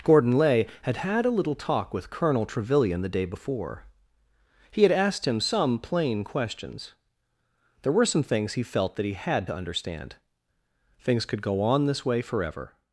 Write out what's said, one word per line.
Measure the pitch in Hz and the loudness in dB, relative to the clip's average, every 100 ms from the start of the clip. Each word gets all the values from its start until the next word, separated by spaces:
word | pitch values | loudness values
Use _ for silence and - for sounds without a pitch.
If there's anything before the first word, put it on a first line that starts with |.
Gordon | - 151 120 127 | 8 6 6 4
Lay | 156 120 107 - | 4 4 0 -4
had | - 120 | -6 -4
had | 180 220 | -2 0
a | 247 | 0
little | 226 151 | 0 -2
talk | 143 - 131 95 | -4 -2 -2 -2
with | 98 - | -8 -8
Colonel | - 165 131 | -2 2 2
Trevilian | 107 - 110 143 110 87 | 0 -4 2 2 4 0
the | 92 | -2
day | 92 | -2
before. | 90 98 - 127 80 - - _ _ _ _ _ _ _ _ | -2 -4 -6 -6 -6 -10 -16 _ _ _ _ _ _ _ _
He | - | 4
had | 202 | 4
asked | 175 196 - - | 6 0 0 -2
him | 113 | 0
some | - 220 147 117 | 0 0 2 0
plain | - 175 151 104 | -2 -2 0 -2
questions. | 101 147 113 - 71 107 - _ _ _ _ _ _ _ _ _ | -4 -4 -4 -6 -12 -14 -16 _ _ _ _ _ _ _ _ _
There | 135 | 0
were | 180 | 2
some | 240 165 | 4 2
things | 135 110 107 | 0 0 0
he | - | -4
felt | 120 110 95 | -4 -2 -2
that | - | -2
he | 101 | -4
had | 98 - 131 95 | -4 -2 -2 -2
to | |
understand. | 87 87 85 95 82 64 - _ _ _ _ _ _ _ _ | -8 -6 -6 -6 -10 -12 -16 _ _ _ _ _ _ _ _
Things | - 120 | 0 0
could | - 107 | 0 -4
go | 104 98 | -2 0
on | 107 139 143 | 2 2 2
this | 139 | 0
way | 131 120 | -2 -4
forever. | - 113 82 76 65 _ _ | -2 -4 -4 -6 -14 _ _